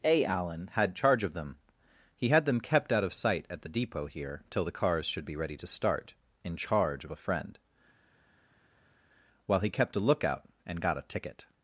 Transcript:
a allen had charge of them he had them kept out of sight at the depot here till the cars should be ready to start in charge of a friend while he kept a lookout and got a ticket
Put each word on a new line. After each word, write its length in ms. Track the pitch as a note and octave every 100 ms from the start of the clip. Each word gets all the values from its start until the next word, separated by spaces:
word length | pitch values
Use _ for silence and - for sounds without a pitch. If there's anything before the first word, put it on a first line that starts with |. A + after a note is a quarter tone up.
a 220 | - D#3+
allen 460 | G#2+ F#2+ F2 E2 F#2+
had 240 | - G2+
charge 300 | F#2 C3+ B2+
of 80 | G2
them 260 | E2+ D2 C2 _ _ _ _ _
he 140 | _ A#2+
had 160 | D#3
them 160 | D3 A#2+
kept 320 | - D3+ -
out 100 | A2
of 100 | F#2+
sight 320 | - A2+ F2 -
at 140 | F2
the 60 | E2
depot 380 | G2 B2 E2 D2
here 360 | D#2 C#2 C#2+ -
till 160 | -
the 60 | E2+
cars 340 | - G2 E2
should 200 | D2+ -
be 120 | D2+ D2+
ready 200 | D#2 D2
to 100 | -
start 480 | - G#2+ D#2 - _ _ _
in 120 | F2 E2
charge 480 | - G#2+ E2+ C#2+
of 80 | D2
a 60 | D#2
friend 420 | - F2 - - _ _ _ _ _ _ _ _ _ _ _ _ _ _ _ _ _ _
while 140 | - F#2+
he 80 | G#2
kept 260 | - B2
a 60 | G2+
lookout 460 | A2 D3+ D#2+ C2+ - _
and 160 | - E2+
got 160 | E2+ C#2+
a 60 |
ticket 420 | - - - - - _